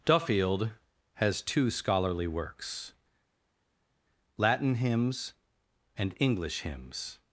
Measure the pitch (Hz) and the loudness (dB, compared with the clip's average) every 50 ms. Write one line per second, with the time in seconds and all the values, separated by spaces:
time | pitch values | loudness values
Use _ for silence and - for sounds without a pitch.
0 | _ - 156 165 - - 110 98 92 92 98 95 110 110 - _ _ _ _ _ | _ 6 4 4 4 2 2 2 4 2 2 0 -2 -4 -6 _ _ _ _ _
1 | _ _ _ - 107 104 95 - - - - 156 131 117 101 - - - 98 92 | _ _ _ 2 2 2 2 0 -6 -2 0 2 2 2 0 -2 -2 0 0 2
2 | 92 92 87 87 87 85 80 82 80 80 - - - - - - - - - _ | 2 0 0 -2 -2 -2 -2 -4 -6 -6 -10 -12 -12 -12 -10 -12 -12 -16 -18 _
3 | _ _ _ _ _ _ _ _ _ _ _ _ _ _ _ _ _ _ _ _ | _ _ _ _ _ _ _ _ _ _ _ _ _ _ _ _ _ _ _ _
4 | _ _ _ _ _ _ _ - 104 110 123 - 143 135 127 113 127 123 117 117 | _ _ _ _ _ _ _ 2 2 2 2 2 2 0 0 2 0 2 2 2
5 | 120 127 131 - - - - _ _ _ _ _ _ _ _ _ _ _ _ - | 2 0 -2 -4 -10 -12 -14 _ _ _ _ _ _ _ _ _ _ _ _ -4
6 | 101 95 - - 139 135 120 92 85 76 - - - 85 71 65 64 64 - - | -4 -4 0 0 2 2 2 0 -2 -4 -6 -6 -6 -8 -8 -8 -12 -14 -12 -12
7 | - - - _ _ _ | -12 -12 -14 _ _ _